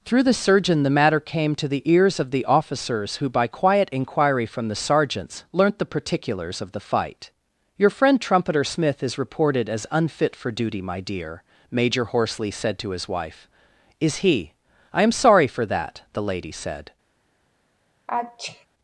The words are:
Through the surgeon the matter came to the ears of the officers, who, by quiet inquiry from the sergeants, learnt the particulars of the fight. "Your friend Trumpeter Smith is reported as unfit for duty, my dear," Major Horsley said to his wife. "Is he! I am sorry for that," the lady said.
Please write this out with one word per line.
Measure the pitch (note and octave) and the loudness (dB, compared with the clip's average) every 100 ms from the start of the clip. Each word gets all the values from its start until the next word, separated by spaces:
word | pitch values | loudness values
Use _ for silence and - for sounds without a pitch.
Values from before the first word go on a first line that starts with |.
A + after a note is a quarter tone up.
Through | - B3 | 2 2
the | C4 | 2
surgeon | A3+ - G3 F3+ D#3 | 2 4 4 4 2
the | C#3 | 4
matter | C#3+ D3+ D3+ | 6 4 4
came | - E3 D3+ | -2 -4 -2
to | D3 C#3+ | -2 -4
the | C#3 | -4
ears | D#3 E3+ G3 - | 2 4 4 0
of | C3 | -2
the | C3 | -2
officers, | A#2+ C#3+ - C3+ - A2+ G2+ - | 2 2 2 -8 -4 -4 -4 -6
who, | C#3 | -2
by | B2 A#2+ | 0 0
quiet | - F#3 G3+ F#3+ | 2 2 2 0
inquiry | C3 C3 - C#3+ C3+ | -4 -4 0 2 2
from | A2+ - A2+ | -2 -6 -6
the | |
sergeants, | G#2 - D3+ D3 G#2 E2+ - _ | -6 2 2 2 -4 -10 -18 _
learnt | E3+ G3 G3+ | 0 2 0
the | |
particulars | E3+ D3+ - E3 - F#2+ E2+ F#2 | -6 -6 -4 -6 -4 -6 -6 -8
of | F#2+ | -8
the | G#2 | -10
fight. | - A2+ E2 - - _ _ _ _ - | -2 -2 -2 -10 -20 _ _ _ _ 0
"Your | G3+ | 0
friend | - C4+ C#4 | 4 2 4
Trumpeter | - F#3 F3 D3+ | 2 0 2 -2
Smith | C3+ - D#3 C3 | -2 -2 -2 -2
is | C3 - | -6 -4
reported | B2+ - D3+ C3 G#2 | -6 0 0 2 -2
as | A2 - | -6 -2
unfit | D#3 E3 - D#3 | -2 -2 0 -4
for | - B2+ | -2 -10
duty, | A2+ A2+ G#2 | -4 -4 -4
my | F#2 F2+ | -8 -8
dear," | F#2+ F#2+ D#2+ E2 _ _ _ | -8 -8 -8 -14 _ _ _
Major | A#2+ A#2+ B2+ A#2 | -2 0 0 -2
Horsley | A#2+ A2 - G#2+ | 0 -2 -2 -6
said | - A2+ F#2+ | -4 -6 -4
to | G#2 | -8
his | F2+ - | -8 -6
wife. | F2+ D#2+ - _ _ _ _ _ _ | -6 -8 -14 _ _ _ _ _ _
"Is | D#3 - | -2 0
he! | G3 B2+ D#2 _ _ _ _ | 0 0 -4 _ _ _ _
I | E3 | 0
am | A3 | 0
sorry | - B3 G3+ C3+ | 4 6 6 4
for | - G#2+ | -2 -2
that," | F#2+ D#2 - _ | -2 -4 -12 _
the | A2+ | -6
lady | G#2 F#2 D#2+ | -4 -6 -8
said. | - F2+ D2 D2+ _ _ _ _ _ _ _ _ _ _ _ - - A#3+ - - - _ _ | -10 -10 -10 -14 _ _ _ _ _ _ _ _ _ _ _ -6 -6 -6 -12 -16 -16 _ _